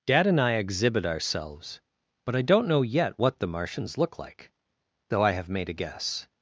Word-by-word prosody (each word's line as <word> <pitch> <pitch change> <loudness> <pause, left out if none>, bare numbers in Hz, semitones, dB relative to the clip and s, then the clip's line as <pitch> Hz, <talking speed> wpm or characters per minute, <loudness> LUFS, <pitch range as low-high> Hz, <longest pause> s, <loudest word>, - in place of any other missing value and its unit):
Dad 155 +8 +5
and 170 -7 +5
I 120 -2 +3
exhibit 110 0 0
ourselves, 75 -2 -4 0.5
but 125 - -3
I 130 - +2
don't 200 - +5
know 155 -4 +4
yet 140 +8 0
what 130 +3 +1
the 100 - -2
Martians 85 -2 -6
look - - -1
like - - -15 0.6
though 100 - +1
I 105 -1 +5
have 90 -1 -7
made 95 -1 -4
a - - -4
guess. - - -5
110 Hz, 195 wpm, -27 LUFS, 90-130 Hz, 0.6 s, Dad